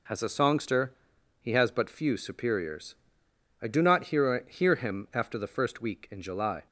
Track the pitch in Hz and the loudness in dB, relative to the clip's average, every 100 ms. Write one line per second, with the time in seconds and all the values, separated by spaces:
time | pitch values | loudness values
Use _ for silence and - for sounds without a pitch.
0 | - 107 110 - 143 147 - 127 127 _ | -8 -6 -4 2 2 2 2 0 0 _
1 | _ _ _ _ 127 127 120 - - - | _ _ _ _ 0 2 2 2 -4 -2
2 | 156 110 - 90 120 104 80 78 - - | -2 -2 -6 -6 -2 -2 -4 -8 -14 -20
3 | _ _ _ _ _ _ 117 131 175 180 | _ _ _ _ _ _ -2 2 4 2
4 | - 151 135 123 - - 185 160 123 98 | 2 0 2 0 -6 0 2 4 0 -4
5 | 98 120 113 113 101 - 123 - 113 92 | -4 -4 -4 -6 -6 -2 -2 -2 -6 -6
6 | - 98 87 92 107 82 _ | -12 -12 -8 -4 -2 -4 _